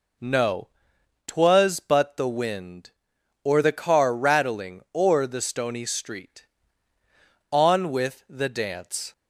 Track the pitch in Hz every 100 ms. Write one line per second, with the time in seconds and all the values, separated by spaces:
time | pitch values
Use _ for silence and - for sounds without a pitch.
0 | _ _ 123 131 113 92 - _ _ _
1 | _ _ - - 165 190 196 175 - 143
2 | 143 - 131 120 117 101 90 90 _ _
3 | _ _ _ _ 143 147 151 151 170 160
4 | 131 120 139 151 131 107 92 92 _ -
5 | 190 151 135 123 - - 120 120 117 -
6 | - 101 90 - _ _ _ _ _ _
7 | _ _ _ _ _ 147 160 185 180 131
8 | 131 - _ 135 135 117 104 90 85 -
9 | - _